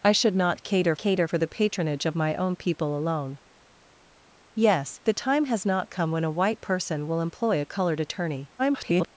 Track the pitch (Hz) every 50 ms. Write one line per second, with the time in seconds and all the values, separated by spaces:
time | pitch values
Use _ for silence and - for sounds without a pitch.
0 | - 208 208 - - 220 185 190 180 175 - - - - 202 185 180 170 156 -
1 | - 208 190 185 170 160 - 165 165 - - - 214 208 - - 165 156 147 139
2 | - 165 151 165 156 156 156 - 185 185 180 - - 180 165 - 160 147 147 147
3 | 151 165 165 156 139 135 139 135 _ - - - _ _ _ _ _ _ _ _
4 | _ _ _ _ _ _ _ _ _ _ _ 220 220 214 190 143 139 - - -
5 | _ 226 214 - - 254 277 302 302 262 240 202 - 202 190 190 - - - 190
6 | 170 160 160 165 165 160 151 170 185 208 226 - - - 190 185 - - 165 147
7 | 147 156 165 165 165 170 - - 226 226 196 147 147 - - 202 185 175 160 147
8 | 156 - - - 175 160 147 131 139 - - - 262 277 285 - - - 175 180
9 | - - _